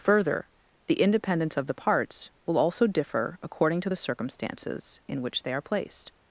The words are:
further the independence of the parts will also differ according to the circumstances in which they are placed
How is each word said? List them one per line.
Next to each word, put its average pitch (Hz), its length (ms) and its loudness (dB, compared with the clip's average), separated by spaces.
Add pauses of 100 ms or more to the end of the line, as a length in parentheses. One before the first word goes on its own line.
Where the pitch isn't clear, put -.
further 202 480 2 (380)
the - 120 2
independence 185 580 2
of 139 100 -2
the - 80 -2
parts - 580 0 (140)
will 170 120 2
also 175 300 4
differ 147 540 -2
according 165 400 0
to 190 80 -4
the 185 100 -2
circumstances - 1120 -8
in 135 140 -4
which - 180 -4
they 127 140 -4
are 143 80 -4
placed - 500 -6 (180)